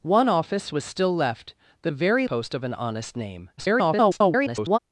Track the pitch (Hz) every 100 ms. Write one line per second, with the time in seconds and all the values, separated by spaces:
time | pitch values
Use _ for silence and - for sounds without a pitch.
0 | 156 208 262 170 156 196 - 147 - -
1 | 185 175 135 113 - _ _ _ 165 139
2 | 175 247 254 120 113 135 123 120 117 110
3 | 110 120 104 90 90 - 185 233 170 208
4 | 214 - 202 240 277 117 110 208 _